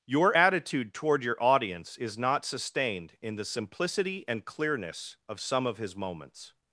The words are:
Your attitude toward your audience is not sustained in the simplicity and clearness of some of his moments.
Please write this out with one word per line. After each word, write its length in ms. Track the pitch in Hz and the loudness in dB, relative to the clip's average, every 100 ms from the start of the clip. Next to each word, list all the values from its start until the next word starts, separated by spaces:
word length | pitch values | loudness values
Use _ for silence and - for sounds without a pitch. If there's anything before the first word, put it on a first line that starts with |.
| - | 0
Your 280 | 139 185 | 4 6
attitude 580 | 165 185 185 - 143 113 | 8 6 4 0 -2 -2
toward 300 | - 151 147 | -2 2 2
your 180 | 123 117 | 2 4
audience 540 | 123 135 107 87 85 - | 6 6 4 -6 -10 -8
is 200 | 117 107 | -6 -2
not 280 | 123 143 | 0 0
sustained 680 | - 127 - 147 127 95 82 _ | -2 -8 -4 -2 -2 -4 -10 _
in 140 | 113 | -8
the 100 | 107 | -6
simplicity 800 | 101 120 104 - 175 - 185 190 - | -6 -6 -8 -4 -4 -2 -4 -6 -6
and 180 | 113 | -8
clearness 720 | - - 151 139 85 - - - - | -8 -6 -2 -2 -4 -10 -14 -18 -14
of 140 | 101 | -12
some 260 | - 131 127 | -2 0 0
of 100 | 107 | -4
his 180 | 104 | -10
moments. 580 | 92 95 82 69 - - _ _ | -6 -8 -8 -14 -18 -20 _ _